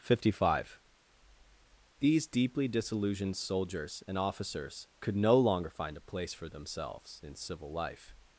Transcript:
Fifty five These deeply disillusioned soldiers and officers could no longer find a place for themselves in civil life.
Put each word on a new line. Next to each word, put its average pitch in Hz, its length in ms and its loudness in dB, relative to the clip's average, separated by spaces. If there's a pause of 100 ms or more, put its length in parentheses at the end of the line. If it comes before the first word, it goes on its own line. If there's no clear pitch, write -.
Fifty 113 440 4
five 78 340 0 (1200)
These 151 260 4
deeply 127 420 0
disillusioned 101 720 0
soldiers 90 720 -4
and 95 100 -4
officers 95 720 -4 (120)
could 104 160 -2
no 107 220 8
longer 95 320 4
find 76 300 -8
a - 80 -18
place 90 260 -6
for - 160 -10
themselves 73 760 -10
in 73 140 -14
civil 76 380 -10
life. - 400 -6 (240)